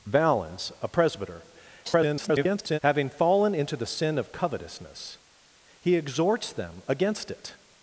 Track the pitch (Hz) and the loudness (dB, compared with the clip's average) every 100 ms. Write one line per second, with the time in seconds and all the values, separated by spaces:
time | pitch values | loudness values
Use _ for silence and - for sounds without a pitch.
0 | 104 135 160 120 80 92 - - 120 - | 0 2 4 2 -2 -10 -12 -8 -4 2
1 | 160 104 92 82 - - - - - 170 | 2 0 -10 -10 -18 -20 -20 -16 0 2
2 | 151 147 - 147 143 202 - 151 147 147 | 4 0 2 2 2 0 -2 2 4 2
3 | 135 - 170 196 208 175 143 139 113 - | 0 2 4 4 4 2 -2 -2 -4 -2
4 | 156 151 113 - 175 113 85 - 85 - | 0 0 -4 -4 -4 -4 -8 -14 -16 -16
5 | - - _ _ _ _ - - 175 170 | -16 -16 _ _ _ _ -20 -4 2 2
6 | 147 127 175 226 - - 87 87 - 139 | 0 0 2 0 -4 -8 -10 -10 -4 0
7 | 190 214 - 98 - - - _ | 0 -2 -8 -12 -14 -20 -20 _